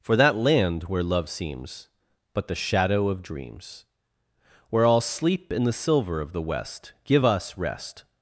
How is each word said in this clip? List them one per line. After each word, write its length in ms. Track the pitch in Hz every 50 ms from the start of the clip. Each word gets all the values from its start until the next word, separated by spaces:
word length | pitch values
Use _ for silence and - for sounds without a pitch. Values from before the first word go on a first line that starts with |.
For 140 | _ - 113
that 200 | 110 135 147 110
land 480 | 110 113 139 160 135 98 87 85 82 82
where 180 | 82 95 90 87
love 260 | 87 90 90 82 -
seems 580 | - - 90 78 69 64 65 - - - - _ _ _ _ _ _ _ _ _ _
But 140 | 104 -
the 80 | - 87
shadow 520 | - - - - 95 92 92 101 101 101
of 140 | 101 98 92
dreams, 640 | 90 - 82 69 65 58 55 - - - - - _ _ _ _ _ _ _ _ _ _ _ _ _ _ _ _ _ _
Where 140 | - 113 117
all 160 | 117 117 117
sleep 520 | 117 - - - 156 170 190 180 - _
in 140 | - - 123
the 80 | 120 113
silver 480 | - - 165 156 143 110 90 82 78
of 100 | 76 73
the 100 | 87 85
West, 520 | 82 78 78 62 57 - - - - - _ _ _
give 220 | - 135 147 127
us 340 | 120 104 92 - - -
rest. 460 | 95 90 73 55 - - - - - _ _ _ _